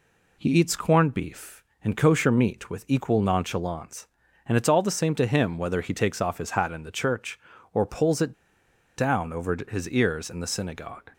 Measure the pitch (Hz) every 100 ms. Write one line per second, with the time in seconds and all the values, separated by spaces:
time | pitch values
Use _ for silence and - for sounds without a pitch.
0 | _ _ _ _ - 165 165 - - 160
1 | 156 113 82 - - - _ _ 107 101
2 | 156 160 139 120 117 - - 90 - 135
3 | - 113 98 92 92 92 87 82 85 -
4 | - _ _ _ - 120 135 156 196 -
5 | 160 147 120 147 104 85 87 90 - 98
6 | 104 - 90 - 85 - 85 82 78 -
7 | 135 117 - - _ - _ 110 101 -
8 | 156 151 151 - _ _ _ _ _ -
9 | 131 120 82 82 90 87 - 104 87 123
10 | 110 78 - 87 87 - 92 69 78 -
11 | -